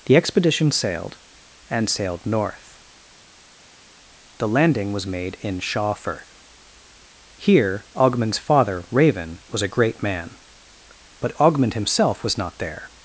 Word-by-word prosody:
The 130 - +7
expedition 165 -2 +4
sailed, - - -2 0.5
and 115 -2 -1
sailed 90 -4 -2
north. 105 -2 -4 1.6
The 110 - -2
landing 115 -5 +2
was 100 -1 -4
made 90 -1 -7
in 95 -4 -5
Shaw 105 +2 -2
Firth - - -10 1.0
here 105 - +3
Ogmund's 125 -5 +2
father, 115 - +2
Raven, 100 - +2
was 115 -3 -2
a 100 - 0
great 115 +3 0
man. 95 -5 -5 0.8
But - - -4
Ogmund 145 -7 +4
himself 105 -3 +1
was - - 0
not - - -6
there. - - -8
110 Hz, 125 wpm, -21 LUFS, 100-130 Hz, 1.6 s, The